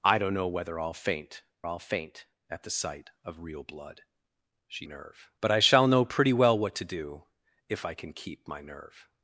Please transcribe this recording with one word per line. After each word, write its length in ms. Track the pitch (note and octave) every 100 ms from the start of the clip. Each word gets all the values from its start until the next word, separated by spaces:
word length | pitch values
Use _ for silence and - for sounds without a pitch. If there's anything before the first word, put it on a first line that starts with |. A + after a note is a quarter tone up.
"I 140 | G2 G#2+
don't 160 | G2
know 140 | G2 F#2
whether 320 | F2 F2 E2
I'll 160 | D#2+
faint 480 | E2 - D#2 D2+ - _ _ E2+
I'll 160 | F2
faint 460 | - G2 D#2+ - - _ _
at 140 | E2
the 60 | -
sight 400 | - F2 D2 - _
of 140 | F2+ D#2+
real 240 | E2 D#2
blood," 400 | C#2 D2+ D2 - _ _ _ _ _ _ _
she 180 | -
nerve, 480 | C#3+ C#2+ - - - _
"but 100 | A2
I 80 | G#2+
shall 300 | - C3+ C3
know 180 | B2+
pretty 300 | A#2+ - C#3
well 240 | A#2+ A#2+ A2
what 180 | G#2 -
to 80 |
do 400 | F#2 F2 D2 D2 _ _ _ _ _
if 160 | G#2+ F2
I 80 |
can 180 | E2 E2+
keep 340 | - - - -
my 140 | D2
nerve." 480 | D2 C#2+ - - _ _